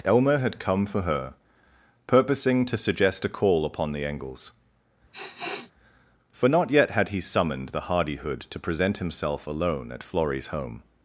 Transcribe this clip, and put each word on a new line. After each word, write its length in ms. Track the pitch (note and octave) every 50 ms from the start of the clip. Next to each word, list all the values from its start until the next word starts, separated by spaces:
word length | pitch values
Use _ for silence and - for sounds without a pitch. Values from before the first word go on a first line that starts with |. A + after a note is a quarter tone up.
| -
Elmer 360 | F#2+ G#2 B2 C3 C#3 D3 C#3
had 200 | C3 A#2 - -
come 260 | - G2+ F#2+ G2 G2+
for 160 | G2 - G#2
her 320 | F2+ F2 D2+ C#2 C2 C2 - _ _ _ _ _ _ _ _ _ _ _ _ _ _ -
purposing 540 | B2+ B2+ B2+ - C#3 C3 - C3 B2+ B2+ B2+
to 120 | B2 -
suggest 460 | G#2+ - A2+ F#2+ - G2+ F#2+ F#2 - -
a 60 | G2
call 340 | - - G#2 G2 F2+ D#2+ D#2
upon 300 | D2 - - D#2+ D2+ D2
the 120 | D2 D2
Engles. 460 | D2 D2 C#2 B1+ C2 C2 - - - _ _ _ _ _ _ _ _ _ _ _ _ _ - F4+ F4+ - - F4 E4+ F4+ - A#3+ - _ _ _ _ _ _ _ _ _ _ _ _
For 160 | _ - - B2+
not 220 | D3 E3+ E3+ A2
yet 200 | C3+ D3 B2 -
had 180 | - A2 G2 -
he 120 | G2+ F#2+
summoned 480 | - - - G2+ F2+ D#2 C#2 C2 C2+ C2
the 120 | - D#2
hardihood 600 | - - F2+ F2 E2 D2+ D2 C#2 - D#2 C2+ A#1+
to 180 | - _ - E2
present 380 | - F2+ E2 D#2 F#2 G2 G2+
himself 500 | - F#2+ E2+ - - E2 D2+ D2 C#2 -
alone 460 | D2 D2+ D#2 E2+ F2 D#2 C2+ B1 A#1
at 100 | A#1+ A#1
Florrie's 440 | - - - E2+ D#2+ D2 C2+ C2+ -
home. 360 | - - D2+ C2+ A#1+ A1+ A#1 - _ _ _